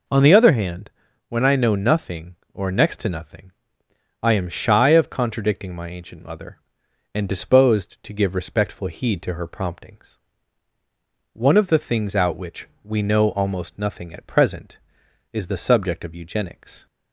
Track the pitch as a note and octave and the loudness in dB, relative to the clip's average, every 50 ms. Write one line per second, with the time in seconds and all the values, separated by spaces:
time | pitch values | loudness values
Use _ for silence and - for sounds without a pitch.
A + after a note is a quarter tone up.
0 | _ _ C3+ C#3 C#3 D3 F3 A3 A3+ G#3 C3+ A2+ G2+ F2+ F2 F#2 G#2 - _ _ | _ _ 2 4 6 8 8 8 8 6 4 4 -2 -4 -4 -8 -12 -16 _ _
1 | _ _ _ _ _ _ A#2+ A#2 B2+ C3+ C#3 C3+ B2 A#2 G#2 G2 G2 A#2 D3+ E3 | _ _ _ _ _ _ -4 0 0 2 2 2 2 2 2 2 2 0 0 0
2 | - - F2 D#2+ E2 F2+ F2 _ _ _ _ - G2 F#2+ F#2 G#2 C#3+ E3+ - - | -2 -8 -10 -10 -10 -14 -20 _ _ _ _ -6 -4 -2 2 0 0 0 0 -6
3 | - G#2+ E2+ E2 - _ - - - F#2+ _ _ _ _ _ _ _ _ _ _ | -6 -6 -6 -6 -10 _ -18 -20 -20 -20 _ _ _ _ _ _ _ _ _ _
4 | _ _ _ _ - A#2 A2+ G2+ F2+ F2 - - - - G#2 G#2+ B2 C#3+ D#3 E3 | _ _ _ _ 0 2 2 2 0 -4 -8 -6 0 2 4 4 4 6 4 4
5 | D#3 - - - B2 A#2 - A#2 G#2 G#2+ G2 _ - F#2 F2 F2 E2+ E2+ F2 F2+ | 2 0 -4 -4 -4 -4 -4 -2 -2 -2 -2 _ -8 -10 -8 -8 -8 -8 -10 -12
6 | F2 - F2 D#2+ E2 E2 E2 D#2+ - - - _ _ _ _ _ _ _ _ _ | -12 -14 -18 -16 -12 -12 -12 -12 -12 -16 -18 _ _ _ _ _ _ _ _ _
7 | _ _ _ G#2+ G#2 F#2 G2 - - - C3 C3 C3+ B2+ A2 G#2 F#2 _ - _ | _ _ _ -4 -2 -2 -4 -6 0 4 4 6 6 6 4 2 0 _ -20 _
8 | - - G#2+ G2+ G#2 F#2 F2+ F#2 - - - B2 - - - - G2 F#2 - - | -18 -14 -2 -2 -2 0 0 -4 -6 -2 -2 -2 -2 -2 -4 -8 -8 -8 -6 -4
9 | B2+ A#2+ G#2 F2 - F#2 F2 E2 E2+ E2 - - G2 F2 F2 - - - G2+ _ | -2 -2 -2 -2 -4 -8 -6 -6 -8 -8 -6 -6 -6 -6 -6 -10 -18 -20 -20 _
10 | _ - - _ _ _ _ _ _ _ _ _ _ _ _ _ _ _ _ _ | _ -20 -20 _ _ _ _ _ _ _ _ _ _ _ _ _ _ _ _ _
11 | _ _ _ _ _ _ _ A2+ A#2 C3+ E3 G#3 G3+ - D#3+ D3 - - A#2+ A2+ | _ _ _ _ _ _ _ 0 2 4 4 4 4 2 0 0 0 -2 -2 -2
12 | G#2+ G2 F#2+ G2+ F2+ F2 D#2 D#2+ F#2 E2+ _ - - _ _ _ _ G#2 G#2+ G#2+ | -2 -2 0 0 0 0 -2 -4 -10 -12 _ -14 -20 _ _ _ _ -6 -4 -2
13 | G#2 G2+ G#2+ G#2+ G#2+ G#2+ G2+ G2+ G2 G2 G2 F#2 F2 - _ - G#2 G#2 - - | 0 2 2 4 2 2 2 -2 -2 -2 -2 -6 -6 -8 _ -6 -6 -6 -6 -8
14 | F2 E2+ E2 - _ - - D3 C#3+ G2+ E2+ E2 - - - _ _ _ _ _ | -14 -12 -14 -16 _ -2 2 2 2 2 0 -8 -14 -18 -20 _ _ _ _ _
15 | _ _ _ _ _ _ - A2+ F#2 F2 G2+ F2+ - - B2 A2+ F2+ F#2 E2+ - | _ _ _ _ _ _ -8 -8 -4 -4 -6 -6 2 2 2 2 2 -4 -6 -6
16 | - E2+ D#2+ F2 E2 E2 - G#2+ G2+ E2+ - _ _ - - - - _ _ _ | -8 -12 -12 -12 -14 -6 -6 -6 -6 -6 -12 _ _ -20 -20 -20 -20 _ _ _
17 | _ _ | _ _